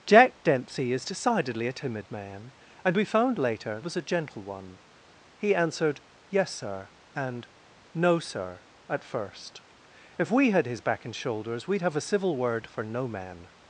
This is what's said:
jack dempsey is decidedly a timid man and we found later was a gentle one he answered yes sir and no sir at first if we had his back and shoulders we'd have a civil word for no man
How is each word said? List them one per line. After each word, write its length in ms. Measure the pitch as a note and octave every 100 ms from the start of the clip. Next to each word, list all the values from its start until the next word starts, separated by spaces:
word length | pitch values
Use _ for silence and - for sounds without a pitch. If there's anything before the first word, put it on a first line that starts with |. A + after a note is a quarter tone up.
jack 380 | - G#3 B3+ -
dempsey 480 | E3+ C3 - - B2+
is 120 | C3
decidedly 600 | - F#3 B3+ A3 C3 A2+ A#2
a 60 |
timid 320 | C3 C3+ A2 -
man 420 | A2 G2 G2 A#2+ - - -
and 100 | F#3
we 80 | F#3
found 340 | G3+ A3 B3+ A#3
later 420 | B2+ A2 A#2+ G#2+
was 180 | E3 -
a 60 |
gentle 400 | C#3+ F3 D3 A#2
one 360 | G2 F#2+ F#2+ F#2 - - - - - -
he 180 | G#3
answered 460 | F#3 E3 - D#3+ C#3+ - - -
yes 240 | F#3+ F3
sir 360 | - A2+ F#2+ F#2+ - -
and 320 | D3+ C3 A#2+ - - - - -
no 240 | D#3+ F3 E3+
sir 420 | - A2+ F2+ F2+ - - -
at 160 | D3
first 560 | - B2 G2 - - - - - - - - -
if 120 | E3
we 200 | A#3+ C4+
had 160 | F#3+ B2
his 140 | A2+
back 240 | - G#2+
and 100 | B2+
shoulders 520 | - C3+ A2 A2 A#2 C#3+
we'd 140 | G3+
have 160 | F3 D3
a 40 |
civil 360 | - G#3 F#3+ C#3
word 300 | B2 A2+ -
for 160 | -
no 240 | A2 A#2 C3
man 420 | G2+ F#2 F2 F2 -